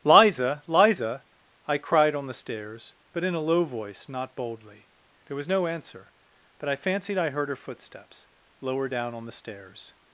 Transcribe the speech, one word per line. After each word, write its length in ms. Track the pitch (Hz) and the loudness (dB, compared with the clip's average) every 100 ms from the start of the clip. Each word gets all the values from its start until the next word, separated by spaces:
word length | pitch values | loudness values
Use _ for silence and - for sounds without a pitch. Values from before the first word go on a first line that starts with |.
Liza! 600 | 147 175 220 127 127 147 - | 10 10 10 4 -2 -4 0
Liza!" 580 | 165 214 180 113 135 _ _ _ _ - | 6 6 4 -2 -6 _ _ _ _ -4
I 100 | 147 | -4
cried 380 | - 165 151 | 2 4 4
on 120 | 143 135 | 2 -6
the 60 | |
stairs, 640 | 123 - 110 107 113 - _ _ | -10 -8 -8 -10 -14 -18 _ _
but 100 | 175 | -4
in 120 | 180 | -2
a 40 | 170 | -2
low 240 | 156 170 | 2 2
voice, 440 | 160 120 104 98 - | 2 -4 -8 -12 -10
not 260 | 131 127 | -8 -8
boldly. 540 | - 120 113 107 104 _ _ _ _ _ | -8 -8 -8 -16 -20 _ _ _ _ _
There 100 | 143 | -10
was 100 | 147 | -2
no 200 | 190 170 | -2 0
answer, 440 | 165 - - 98 _ _ _ _ _ | -4 -10 -18 -20 _ _ _ _ _
but 100 | 143 | -4
I 80 | |
fancied 420 | 139 190 196 185 190 | -2 -2 -2 -2 -2
I 120 | 165 | 0
heard 200 | 139 143 | -2 -4
her 60 | |
footsteps, 720 | 131 - 117 - 101 - - - _ _ _ | -6 -10 -14 -14 -18 -18 -20 -20 _ _ _
lower 300 | 131 131 131 | -4 -4 -2
down 260 | 123 120 | -4 -4
on 120 | 117 117 | -8 -10
the 60 | |
stairs. 600 | - - 101 95 107 - _ _ | -12 -12 -14 -16 -20 -20 _ _